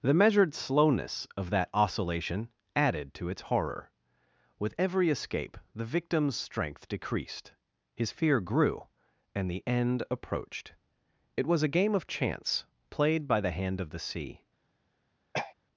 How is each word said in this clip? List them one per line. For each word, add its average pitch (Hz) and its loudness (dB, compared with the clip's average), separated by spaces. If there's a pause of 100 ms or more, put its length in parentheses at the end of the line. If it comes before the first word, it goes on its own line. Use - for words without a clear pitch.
The 139 4
measured 202 6
slowness 135 2 (100)
of 90 -2
that 92 2
oscillation 95 0 (280)
added 85 0
to 87 -6
its 87 -6
horror; 78 -2 (680)
with 107 -4
every 180 2
escape - -2 (180)
the 113 -6
victim's 147 0
strength - -6
decreased, - -6 (400)
his 117 -2
fear 151 2
grew, 101 0 (460)
and 95 0
the 90 -4
end 123 0
approached. - -6 (600)
It 131 -2
was 156 2
a 151 0
game 208 2
of 180 -2
chance - -4 (240)
played 156 0
by 113 2
the 98 0
hand 92 -2
of 85 -4
the 85 -8
sea. - -8 (1300)